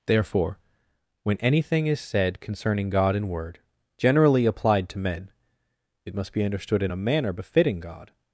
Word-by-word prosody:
Therefore 110 Hz, -3 st, +1 dB, 0.6 s
when 105 Hz, -1 st, 0 dB
anything 155 Hz, -, +2 dB
is 150 Hz, -2 st, 0 dB
said 95 Hz, -4 st, -1 dB
concerning 105 Hz, -1 st, -3 dB
God 95 Hz, 0 st, +2 dB
in 105 Hz, -1 st, -3 dB
word 85 Hz, 0 st, -8 dB, 0.4 s
generally 130 Hz, -2 st, +5 dB
applied 105 Hz, -3 st, +2 dB
to -, -, -11 dB
men, 95 Hz, 0 st, -5 dB, 0.7 s
it 90 Hz, -, -12 dB
must 100 Hz, -1 st, -6 dB
be 105 Hz, -, 0 dB
understood 100 Hz, +1 st, -2 dB
in 95 Hz, -2 st, -1 dB
a 90 Hz, -, -6 dB
manner 110 Hz, -, 0 dB
befitting 105 Hz, -, +1 dB
God. 80 Hz, -1 st, -15 dB
100 Hz, 160 wpm, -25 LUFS, 95-120 Hz, 0.7 s, generally